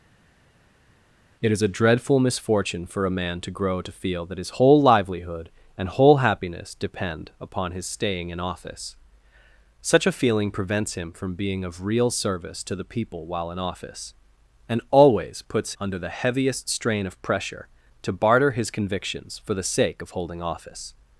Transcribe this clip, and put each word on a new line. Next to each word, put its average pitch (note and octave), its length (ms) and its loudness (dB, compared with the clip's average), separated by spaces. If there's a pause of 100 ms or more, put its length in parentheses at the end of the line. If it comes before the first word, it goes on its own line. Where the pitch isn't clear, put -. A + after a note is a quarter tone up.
(1400)
It A2 120 2
is G2+ 100 2
a G#2 60 2
dreadful A#2+ 500 4
misfortune G#2 680 0
for F#2+ 200 -4
a F#2 120 0
man F2 260 -4
to - 80 -10
grow F#2 320 -2
to - 100 -12
feel F2 320 -4
that F2+ 140 -10
his F2+ 120 -8
whole C#3 320 8
livelihood F2 680 2 (260)
and F#2+ 100 -4
whole C#3 300 8
happiness F#2 580 -2
depend F2+ 560 -8 (100)
upon F#2 300 -6
his F#2 160 -10
staying F2 440 -6
in F2 100 -8
office. - 560 -10 (840)
Such - 240 4
a F#3 80 2
feeling G#2+ 380 0
prevents G#2 440 -4
him E2+ 180 -8
from F#2 240 -8
being F#2+ 260 -4
of F2+ 220 -10
real A#2 260 0
service F2 540 -6
to G#2 100 -6
the F#2 80 -8
people E2+ 440 -8
while E2+ 260 -6
in F2+ 60 -8
office, - 560 -10 (540)
and A#2 120 -2 (100)
always B2+ 560 6
puts - 340 -4
under G2 180 -4
the E2+ 120 -8
heaviest B2+ 600 -2
strain G#2 380 -2
of - 160 -12
pressure - 440 -4 (360)
to A2+ 80 -4
barter A#2+ 400 4
his A2+ 180 -4
convictions - 760 -6
for G#2+ 120 -2
the F#2 80 -4
sake - 400 0
of - 80 -12
holding F2 320 -8
office. - 500 -10 (280)